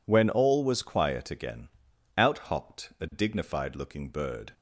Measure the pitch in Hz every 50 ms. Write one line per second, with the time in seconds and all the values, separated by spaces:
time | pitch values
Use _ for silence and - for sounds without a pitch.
0 | _ - 107 110 110 107 - 117 131 135 139 147 139 131 127 - - - - 92
1 | 85 73 65 60 - - 73 - - 62 57 58 62 - _ _ _ _ _ _
2 | _ _ _ - 113 139 143 - - - - 69 - - - - - - - _
3 | 82 78 - - 104 107 107 98 80 - - 71 67 69 67 69 69 - - 76
4 | 71 67 - 76 73 67 60 57 55 - - _